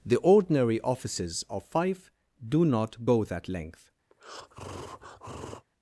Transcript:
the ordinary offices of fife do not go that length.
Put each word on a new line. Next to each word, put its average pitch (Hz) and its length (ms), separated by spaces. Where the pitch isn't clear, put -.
the 113 120
ordinary 151 640
offices 107 680
of 101 140
fife 185 480
do 151 160
not 113 420
go 117 200
that 92 260
length. 82 420